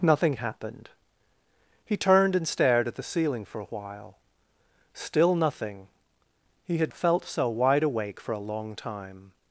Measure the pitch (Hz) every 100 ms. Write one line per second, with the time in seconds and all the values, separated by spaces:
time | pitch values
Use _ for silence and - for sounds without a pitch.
0 | 165 151 160 135 120 - 110 - - _
1 | _ _ _ _ _ _ _ _ _ 202
2 | 196 190 190 180 160 - 143 120 117 113
3 | - 170 160 123 101 110 101 107 101 104
4 | 101 _ _ _ _ _ _ _ _ -
5 | - 151 170 175 160 - 107 98 95 _
6 | _ _ _ _ _ _ - 170 156 -
7 | 175 175 - - 123 113 127 147 156 117
8 | 104 - - 107 104 107 107 104 120 104
9 | 95 95 98 _ _